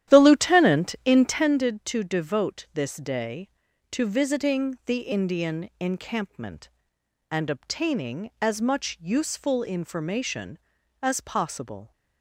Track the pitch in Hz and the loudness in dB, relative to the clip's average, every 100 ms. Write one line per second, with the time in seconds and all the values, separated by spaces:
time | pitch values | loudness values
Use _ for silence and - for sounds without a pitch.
0 | _ 277 285 294 - 359 262 147 180 - | _ 10 10 6 6 6 8 4 0 -4
1 | - 262 254 - 311 285 254 214 - 233 | 4 4 4 2 0 2 0 -4 -6 -6
2 | 185 185 151 214 175 - - 151 143 - | -2 -4 -2 -2 -2 -6 -10 -6 -6 -6
3 | 135 127 117 131 190 _ _ _ _ - | -6 -6 -6 -10 -16 _ _ _ _ -4
4 | 226 214 277 285 285 269 269 254 - 247 | -2 0 -2 -2 -2 -2 -4 -6 -6 -6
5 | 240 202 190 180 165 160 170 _ 180 185 | -2 -2 -2 -2 -4 -6 -10 _ -6 -6
6 | - 233 202 - 110 78 - _ _ _ | -6 -8 -8 -10 -14 -14 -20 _ _ _
7 | _ _ _ 156 151 143 - - 330 254 | _ _ _ -6 -4 -8 -10 -6 -4 -4
8 | 123 135 220 _ 220 214 233 269 - - | -6 -10 -12 _ -4 -2 -2 -2 -6 -12
9 | 170 254 311 - 285 254 214 180 165 175 | -4 -4 -4 -6 -4 -4 -4 -8 -6 -8
10 | 156 220 254 - 92 165 _ _ _ _ | -6 -6 -6 -8 -12 -16 _ _ _ _
11 | 262 262 - 214 170 - 117 101 107 _ | -4 -4 -4 -4 -4 -8 -12 -14 -16 _
12 | _ _ | _ _